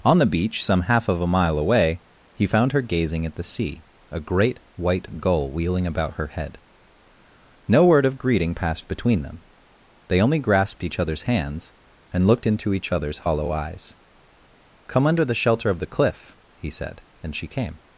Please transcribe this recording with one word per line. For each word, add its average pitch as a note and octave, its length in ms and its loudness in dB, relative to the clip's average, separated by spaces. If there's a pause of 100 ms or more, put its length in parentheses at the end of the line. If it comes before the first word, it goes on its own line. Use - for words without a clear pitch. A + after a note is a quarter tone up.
On D#3+ 140 4
the E3+ 80 4
beach, E2+ 400 -2
some F#2 180 2
half A#2 240 0
of F2 140 0
a F2 60 0
mile F2 320 0
away, E2+ 420 2 (320)
he G2+ 140 0
found A#2 240 2
her C#3 100 0
gazing E2 440 -2
at D#2+ 100 -8
the F2 80 -8
sea, D2 420 -6 (260)
a D#2 80 -6
great F#2 400 0 (160)
white F2+ 420 -2
gull D#2 340 0
wheeling F2 340 -2
about D#2+ 300 -4
her D#2 120 -4
head. D2 300 -8 (1080)
No C3+ 180 6
word D3+ 200 6
of C3+ 120 0
greeting F2 380 0
passed E2 320 -4
between G#2 340 0
them; - 220 -12 (640)
they F2+ 120 2
only C#3 200 2
grasped G2+ 440 0
each F2 140 -6
other's D#2+ 320 -2
hands D#2+ 420 -4 (400)
and F#2 140 2
looked A2+ 220 4
into G#2+ 260 0
each F#2+ 180 -4
other's D2+ 380 -2
hollow D2+ 240 0
eyes. D#2 440 -8 (920)
"Come C3 180 2
under E3 200 4
the A#2+ 100 -2
shelter A2+ 340 2
of F2 120 -2
the - 120 -8
cliff," - 440 -2 (180)
he - 160 -8
said, - 300 -10 (200)
and D#2 140 -8
she - 140 -8
came. F2+ 320 -6 (160)